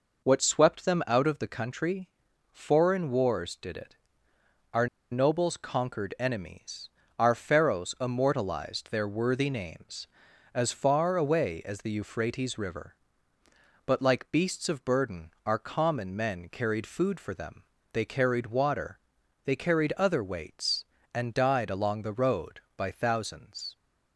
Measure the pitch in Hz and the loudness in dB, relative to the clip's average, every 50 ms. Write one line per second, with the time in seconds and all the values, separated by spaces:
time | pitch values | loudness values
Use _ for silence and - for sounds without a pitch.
0 | _ _ _ _ _ 135 135 135 - - - - 151 160 - - - 190 180 170 | _ _ _ _ _ 4 4 4 4 0 6 6 6 6 6 2 -2 0 0 0
1 | - - 117 123 139 156 147 - 127 - - - 113 123 - - 160 165 196 190 | 0 2 2 4 4 2 -2 -2 -6 -8 -6 -8 -8 -8 -6 -4 -4 -4 -4 -6
2 | 185 _ _ _ _ _ _ _ _ _ _ - - - 147 156 170 180 190 190 | -8 _ _ _ _ _ _ _ _ _ _ -20 0 2 4 6 6 4 2 0
3 | 175 139 120 127 127 127 110 90 87 - - _ - 92 82 - - - - _ | -2 0 0 2 2 2 2 0 -4 -8 -10 _ -10 -10 -8 -8 -12 -14 -20 _
4 | _ _ _ _ _ _ _ _ _ _ _ _ _ _ - 117 120 120 _ _ | _ _ _ _ _ _ _ _ _ _ _ _ _ _ 0 0 0 0 _ _
5 | _ _ 123 123 131 143 160 170 175 170 - - - - - 127 127 123 - 113 | _ _ 0 4 4 4 4 4 0 0 0 -6 -10 -2 -2 0 0 0 -4 -6
6 | 101 92 - - 123 131 123 104 87 80 87 87 _ - - - - - _ _ | -6 -6 -4 -2 -2 -2 -2 -4 -6 -10 -14 -16 _ -16 -16 -16 -16 -20 _ _
7 | _ _ _ - 113 120 117 - - - 147 151 160 143 104 87 90 - - _ | _ _ _ 4 4 4 4 2 2 4 4 6 6 4 2 0 -4 -8 -6 _
8 | 127 123 123 123 131 139 143 131 101 95 82 73 76 80 - - - - - 110 | -4 -2 0 2 2 2 2 2 0 -2 -2 -4 -6 -8 -10 -10 -8 -4 -4 -2
9 | 104 104 101 110 117 123 127 127 139 143 135 117 90 82 80 - - _ - - | -2 -2 -2 0 0 0 2 2 0 -2 -2 -4 -6 -8 -12 -16 -18 _ -14 -14
10 | - _ _ _ - - - _ _ _ _ 127 123 113 - - - 139 139 151 | -14 _ _ _ -20 -20 -20 _ _ _ _ -2 0 0 -2 2 2 4 4 4
11 | 165 180 185 175 151 139 160 165 139 92 82 85 - - 104 98 - 113 107 104 | 2 0 0 0 2 2 2 2 2 0 -2 -6 -8 -8 -10 -6 -6 -4 -4 -4
12 | 101 - - 117 113 120 120 - 131 127 - - 101 90 85 - - - _ _ | -4 -4 -4 -2 -2 -2 -2 -4 -6 -4 -4 -6 -6 -6 -6 -10 -14 -14 _ _
13 | _ _ _ _ _ _ _ _ _ _ _ _ _ _ _ _ _ - 131 - | _ _ _ _ _ _ _ _ _ _ _ _ _ _ _ _ _ 0 0 4
14 | 135 131 127 120 - _ - 151 185 180 - - - - - 131 _ 127 127 135 | 4 4 4 2 0 _ 2 2 2 2 -2 -6 -4 -4 -4 -4 _ 0 0 0
15 | 135 104 92 85 80 80 _ _ _ 110 110 110 _ - - 156 156 165 156 123 | 0 -2 -6 -12 -12 -16 _ _ _ -2 -2 -2 _ -6 -2 0 2 2 0 -2
16 | 98 92 92 104 113 113 95 90 85 82 - - 123 110 107 110 107 - - - | -4 -4 -4 -2 -2 -2 -2 -6 -10 -14 -6 -2 -2 0 0 -2 -4 -6 -2 -2
17 | 175 196 196 - - - 95 - 82 76 - - _ _ _ _ _ _ - 113 | 0 0 -2 -6 -8 -10 -8 -8 -8 -12 -12 -18 _ _ _ _ _ _ -2 -2
18 | 110 - - 139 127 127 123 120 117 107 113 127 139 147 139 95 78 - - _ | -2 -2 0 2 2 2 2 0 -2 -2 -2 0 0 2 0 -2 -4 -8 -12 _
19 | _ _ _ _ _ _ _ _ _ - 139 - - 170 170 160 156 147 - - | _ _ _ _ _ _ _ _ _ -4 -4 -2 2 2 2 2 2 0 2 2
20 | 190 196 175 135 101 92 95 85 78 - _ - - - - - - _ _ _ | 2 2 2 0 -2 -4 -6 -8 -8 -12 _ -6 -4 -2 -2 -4 -6 _ _ _
21 | _ _ - 120 123 120 110 - 127 131 135 127 110 98 98 95 104 104 104 107 | _ _ -6 -4 -4 -2 0 2 2 2 2 0 0 -2 -2 0 0 0 0 -2
22 | 101 110 101 117 127 131 113 87 78 - - - _ _ _ - 98 95 - _ | -4 -6 -2 0 2 2 2 0 -4 -8 -14 -20 _ _ _ -6 -6 -6 -4 _
23 | - 117 117 113 107 - - 78 - - - - - - - _ _ _ _ _ | -2 0 0 0 -2 -6 -12 -14 -18 -18 -16 -14 -14 -14 -16 _ _ _ _ _
24 | _ _ _ | _ _ _